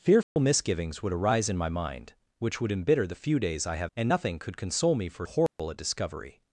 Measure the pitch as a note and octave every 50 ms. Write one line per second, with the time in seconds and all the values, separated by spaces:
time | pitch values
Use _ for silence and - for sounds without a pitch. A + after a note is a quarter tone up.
0 | _ - F#3+ A3+ G#3+ _ _ D#3 C3+ C3+ D3 - - - F#2+ D#2+ E2+ E2 D#2 -
1 | - G2 F2+ E2+ F#2+ G#2 A2+ A#2 G#2 A2 F#2+ F2+ E2 D#2+ E2 F2 E2+ C#2+ C2+ A#1+
2 | A1+ - - _ _ _ _ _ A#2 A2+ - - A#2+ G#2+ G2+ F#2+ F2+ - D#3 C#3+
3 | G2+ E2+ F2 - - D3 D3+ C3+ G#2 E2+ D#2+ D2+ - F2 D#2+ D#2+ F2 E2 _ A#2
4 | A2+ A#2 E3+ F3+ - G#2+ E2+ D#2+ - - F#2+ - - F#2 - - - E3 D#3+ A#2
5 | F#2 E2+ - - F2+ - - D#3 E3 D#3+ _ - D#2+ D#2+ D#2 - D#2 - - -
6 | G2 D#2 D2+ D#2 - C#2 - _ _ _